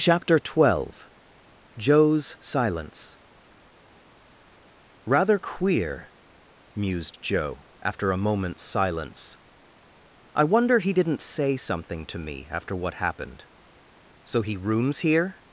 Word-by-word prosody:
CHAPTER 170 -2 +5
twelve - - +1 0.7
JOE'S 150 +5 +4
SILENCE 100 - -1 1.9
"Rather 185 - +3
queer," 185 0 -3 0.6
mused 90 -7 -4
Joe, - - -3 0.2
after 95 -1 -1
a - - -3
moment's 100 -3 -2
silence. 85 -7 -1 0.9
"I 150 - +4
wonder 235 +7 +4
he 195 -1 -1
didn't 175 -5 +1
say 140 -3 +3
something 85 -7 -3
to - - -7
me 75 -5 -11
after 95 - -6
what 90 -1 -6
happened. - - -6 0.8
So 120 - +1
he 105 -1 -5
rooms 110 +8 0
here? 170 +3 +1
120 Hz, 105 wpm, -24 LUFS, -, 1.9 s, CHAPTER